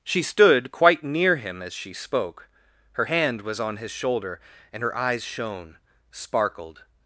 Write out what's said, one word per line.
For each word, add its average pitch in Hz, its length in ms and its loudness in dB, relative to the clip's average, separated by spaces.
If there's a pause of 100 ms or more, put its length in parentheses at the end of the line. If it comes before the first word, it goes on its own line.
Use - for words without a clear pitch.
She 180 200 -2
stood 143 480 6
quite 170 320 4
near 160 320 2
him 95 260 -8
as 90 120 -10
she 98 200 -12
spoke, - 540 -4 (460)
her 117 120 0
hand 131 400 0
was 107 160 -6
on 107 180 -2
his 110 140 -10
shoulder, 104 500 -4 (300)
and 110 100 -8
her 120 140 -2
eyes 123 280 -2
shone 95 540 -8 (340)
sparkled. 87 720 -4 (200)